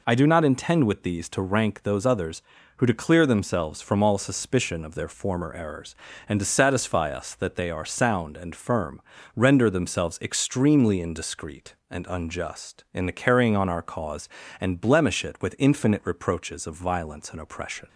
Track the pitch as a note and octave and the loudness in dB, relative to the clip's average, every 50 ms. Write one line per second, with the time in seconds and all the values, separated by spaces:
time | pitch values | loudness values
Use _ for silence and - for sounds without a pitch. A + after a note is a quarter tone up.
0 | _ - A#2+ A#2+ C#3+ D3+ E3 E3+ D#3 C#3 C3 B2+ - - E3+ E3+ C3+ G#2 F#2+ - | _ 2 4 6 6 6 6 6 4 4 2 2 0 0 2 4 4 2 0 -2
1 | - F#2 F2 E2+ E2 - - - F#2+ F#2 G2 G#2+ A2 G#2+ G#2 - _ G2+ G#2 G2+ | -2 -4 -4 -4 -8 -6 -4 -4 -2 0 2 2 2 0 -2 -4 _ -2 -2 0
2 | F#2 B2+ B2+ G#2 E2+ D#2+ D#2+ - _ _ _ - - _ _ - B2+ A2 G2+ - | 2 0 0 0 -2 -6 -8 -12 _ _ _ -20 -20 _ _ 0 2 2 2 0
3 | - - D#3+ E3 D#3+ C#3 A#2 G#2 F#2+ - - F2 D#2+ D#2 - - - - G#2+ G2+ | 2 4 6 6 6 6 4 2 2 0 -2 -2 -2 -2 -6 -12 -4 0 2 4
4 | G#2 G#2+ G2+ G2 - - G2 - - - - B2+ - - - E2 D#2 D#2 D#2+ D2+ | 4 4 2 2 -2 -6 -8 -8 -4 0 0 0 0 0 -6 -8 -8 -8 -8 -8
5 | D#2 D#2+ - - - G2+ F2+ F2 F2 D#2+ - F2 E2 D2+ D2+ D#2+ - - - _ | -8 -8 -8 -6 -4 -4 -2 -2 -4 -6 -8 -10 -10 -10 -10 -12 -16 -18 -20 _
6 | - - - - - - G#2 G2+ G2 - - - C3+ C#3 C3+ B2 - - - F2 | -20 -20 -20 -20 -6 -4 -2 -2 0 0 2 4 4 4 4 0 -2 0 0 0
7 | D#2 D2+ C2+ B1+ - - - _ F#2+ F2+ - - F2 E2+ E2 D#2 D#2 - - - | 0 0 -4 -8 -10 -14 -8 _ -6 -6 -4 -4 -4 -4 -4 -6 -8 -8 -2 0
8 | B2+ A#2+ G#2+ F2+ E2 D2 D2+ - F2 E2+ D#2 - - - B2 A2+ F2 C#2 D2+ - | 0 2 2 -2 -4 -8 -12 -12 -12 -12 -12 -10 -4 -2 -2 0 -2 -4 -8 -14
9 | _ _ - - - - _ - A2+ C3+ C#3+ C3+ A#2+ A2 F#2 F#2 F2 - - G2 | _ _ -20 -20 -20 -12 _ 4 6 6 8 8 6 4 2 0 -4 -2 -2 -2
10 | F2 E2+ - - - - - - - - - B2+ C3 D3 D3+ C#3+ B2 G#2+ G2+ F#2 | -2 -2 -4 -8 -10 -6 -4 -4 -4 -4 -2 2 4 4 6 6 6 4 2 0
11 | E2+ E2+ D#2+ D#2+ D#2+ - - - - D#2 C#2 - _ - _ _ _ _ - F2+ | -2 -6 -8 -8 -8 -10 -10 -10 -12 -14 -14 -16 _ -20 _ _ _ _ -10 -10
12 | F2 - F#2 F2+ E2+ E2 E2 F2 E2+ D#2 D2+ - - - - - _ _ - F#2 | -8 -6 -6 -6 -6 -6 -6 -6 -6 -8 -8 -12 -16 -18 -20 -20 _ _ -6 -4
13 | F#2 F2+ - - - B2+ B2 B2 B2 A2+ G#2 G2+ G2 F#2 E2+ E2+ - - - - | -4 -4 -6 -2 2 2 4 4 4 4 2 2 0 0 -2 -4 -6 -8 -10 -8
14 | D#2+ D2+ D2 D2+ - _ - - - - - - F2+ F#2 F2+ F2 - A2 C#3 E3 | -8 -8 -8 -10 -12 _ -20 -20 -20 -20 -10 -6 -4 -4 -4 -2 2 4 4 4
15 | D#3 G#2+ F2 - - D#2 - - - F#2 - - C#3 C3+ C#3+ - - A2+ G#2 - | 4 2 0 -2 -6 -8 -8 -6 -6 -8 -2 2 2 2 2 4 2 2 2 2
16 | _ F2 E2+ _ - - F2+ D#2+ - - E2 D2+ - E2+ D#2 E2 F2+ F2+ F2+ F2 | _ -6 -6 _ -2 -2 -2 -2 -6 -10 -12 -10 -10 -12 -10 -6 -4 -2 -2 -2
17 | E2 D2+ D2+ D2+ - - - D#2+ D2+ _ - - D#2+ - - - - _ _ | -4 -8 -12 -14 -14 -14 -14 -14 -14 _ -12 -12 -10 -10 -10 -14 -14 _ _